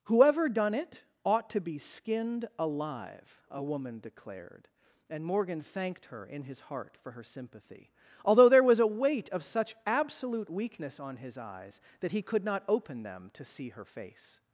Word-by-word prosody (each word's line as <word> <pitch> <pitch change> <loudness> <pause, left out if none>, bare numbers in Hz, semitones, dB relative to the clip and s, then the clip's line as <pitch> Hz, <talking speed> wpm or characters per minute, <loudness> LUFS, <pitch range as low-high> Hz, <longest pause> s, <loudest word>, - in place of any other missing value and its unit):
"Whoever 295 +9 +6
done 215 -3 0
it 305 +7 -7 0.2
ought 220 +2 +1
to 210 - -2
be 170 -4 -8
skinned 230 +8 -5
alive!" 150 -1 -7
a 140 - -10
woman 135 -5 -7
declared, - - -17 0.4
and 155 0 -9
Morgan 180 -3 -2
thanked 185 +3 -8
her 110 -5 -14
in 145 +7 -12
his 135 -1 -14
heart 130 -6 -11
for 130 - -13
her 120 -1 -16
sympathy, 120 -2 -17 0.3
although 240 +5 +9
there 260 0 +9
was 240 -2 +6
a 230 - +6
weight 250 +2 -1
of 180 -4 -5
such 220 +6 -4
absolute 240 -2 -2
weakness 180 - -8
on 135 -2 -11
his 130 +1 -15
eyes 100 -4 -14 0.2
that 180 - -5
he 215 - -2
could 215 +1 -2
not 200 -2 -2
open 165 - -2
them 95 -2 -14
to - - -16
see 125 +1 -12
her - - -16
face. - - -17
185 Hz, 175 wpm, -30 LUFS, 135-225 Hz, 0.4 s, although